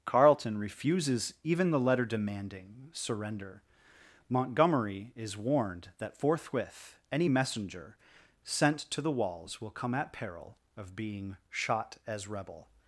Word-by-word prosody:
Carleton 140 -7 +7
refuses 130 - 0
even 175 +2 +3
the 145 - +4
letter 130 -1 +4
demanding 100 +2 -6
surrender. 105 - -6 0.7
Montgomery 125 - +3
is 110 -4 -7
warned 105 -7 0
that - - -8
forthwith - - -1 0.2
any 175 +1 +3
messenger 130 - 0 0.5
sent 150 0 +4
to 150 0 -4
the 160 +1 0
walls 90 - -3
will 110 -2 -9
come 125 +3 -3
at 150 +2 -2
peril 90 -8 -10 0.2
of 95 -3 -13
being 100 -3 -7
shot - - -1
as 105 -3 -6
rebel. 100 -3 -11
115 Hz, 125 wpm, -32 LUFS, 100-140 Hz, 0.7 s, Carleton